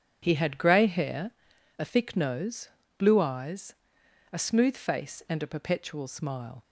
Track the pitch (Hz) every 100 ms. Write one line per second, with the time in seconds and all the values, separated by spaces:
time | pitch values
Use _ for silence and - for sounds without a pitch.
0 | _ _ 170 151 160 139 170 190 220 180
1 | 135 127 196 _ _ _ _ - 156 247
2 | 240 196 139 123 202 - - _ _ _
3 | 196 214 147 127 135 196 - _ _ _
4 | _ _ _ 170 - 226 254 262 - 135
5 | 139 - - 160 147 151 - 175 - 151
6 | 135 - 147 131 117 123 _